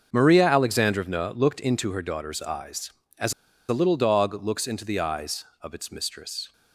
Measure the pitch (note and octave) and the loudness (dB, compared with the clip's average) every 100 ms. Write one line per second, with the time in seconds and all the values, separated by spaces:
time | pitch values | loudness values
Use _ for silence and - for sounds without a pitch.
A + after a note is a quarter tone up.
0 | _ A#2+ C#3+ F3 F3+ C#3 B2+ A#2 G#2+ G2 | _ 4 8 8 8 4 4 2 2 2
1 | F#2 F2 F2+ A#2 C#3 - C3 B2 G#2+ F#2+ | -2 -4 -4 0 0 2 -2 -2 -2 -4
2 | F2 D#2+ D2+ D#2 - D2 C#2+ - - _ | -6 -8 -8 -10 -8 -8 -8 -12 -12 _
3 | _ _ A2 - _ _ - A#2+ F3+ D#3+ | _ _ -6 -6 _ _ -4 0 2 2
4 | A#2 G#2 G2+ G2+ G2+ G#2 - A2 G#2+ G2 | 4 4 2 -2 -4 -4 -4 -6 -4 -2
5 | D#2+ D2+ D2+ - - _ D#2+ D#2+ - - | -2 -4 -6 -10 -12 _ -14 -12 -14 -10
6 | - - D#2 - - _ _ | -10 -10 -12 -12 -14 _ _